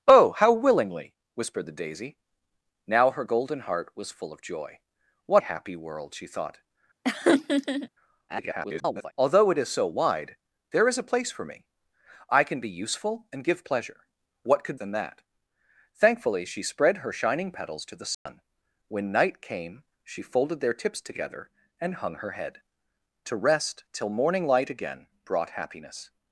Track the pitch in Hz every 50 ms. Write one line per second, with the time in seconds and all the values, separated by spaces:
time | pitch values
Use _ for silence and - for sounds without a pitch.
0 | _ - 269 247 165 98 - - 208 233 233 226 247 277 233 160 110 95 87 80
1 | 73 - _ _ _ _ _ - 113 - _ 104 82 80 78 76 85 78 78 85
2 | 110 143 _ _ _ _ _ _ _ _ _ _ _ _ _ _ _ - 107 117
3 | 127 131 131 151 127 - 120 117 131 131 151 135 117 - 90 85 82 - _ -
4 | 101 - - _ - 80 78 - - - 90 78 73 - - _ _ _ _ _
5 | _ _ _ _ _ - 190 208 - - 85 80 _ 101 90 82 80 80 78 78
6 | 73 71 - - 90 - - - 82 73 - _ _ _ _ _ _ _ _ _
7 | _ 247 - - - 339 330 - - - 294 285 277 - 262 277 277 - _ _
8 | _ _ _ _ _ _ - - - - - - - - - - - 160 113 -
9 | - 147 _ - 127 135 151 196 214 196 165 147 123 - - 139 104 87 80 117
10 | 160 147 95 78 73 - - _ _ _ _ _ _ _ - 165 220 254 240 254
11 | - - - 247 247 - - - 92 73 - - _ _ _ _ _ _ _ _
12 | _ - - - - _ 120 139 147 - 165 131 113 107 90 85 98 - - -
13 | - 214 226 226 _ _ - 135 123 160 175 170 _ - 139 120 110 - - _
14 | _ _ _ _ _ _ _ _ _ 113 143 - - - 151 131 104 101 101 107
15 | 95 67 - _ _ _ _ _ _ _ _ _ _ _ _ _ _ _ _ -
16 | - 220 240 233 - 120 101 90 87 - - 107 92 - - - 143 170 208 190
17 | 127 113 95 - - 113 127 160 190 185 175 98 90 80 78 76 - - - 87
18 | - - - _ _ 69 64 _ _ _ _ _ _ _ _ _ _ _ 107 101
19 | 101 98 98 113 165 190 - _ - - 110 90 85 85 92 131 _ _ _ _
20 | _ - - - - - - 127 139 151 175 143 131 120 117 - - 202 - -
21 | _ - - - 76 - - - - _ _ _ _ _ _ _ 170 180 185 -
22 | 110 90 82 - - 101 92 101 85 71 _ - _ _ _ _ _ _ _ _
23 | _ _ _ _ _ - 123 101 98 139 156 151 - - - - _ _ - -
24 | 117 104 104 110 135 165 185 190 175 143 127 127 135 127 135 117 95 71 67 65
25 | - _ _ _ _ - 95 85 82 - - - 82 - - 82 73 69 - -
26 | - - _ _ _ _